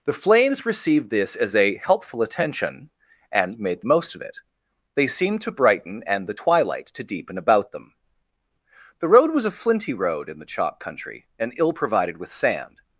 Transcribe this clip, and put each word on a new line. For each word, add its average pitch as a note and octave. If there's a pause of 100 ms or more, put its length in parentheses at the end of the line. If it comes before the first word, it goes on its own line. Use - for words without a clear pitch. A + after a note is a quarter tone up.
The D3
flames B3
received D#3
this G2+
as G#2+
a G2+
helpful -
attention, G#2 (420)
and G2
made F#2
the A2
most E3
of -
it. - (560)
They C#3+
seemed G3+
to -
brighten G#2
and G2
the G#2
twilight G#2
to -
deepen F#2
about G2+
them. B1 (1040)
The E3+
road C4+
was C4+
a G#3
flinty A3
road E2
in D2+
the D2+
chalk -
country, C2 (140)
and A#2
ill E3
provided F#2+
with F2
sand. F2 (180)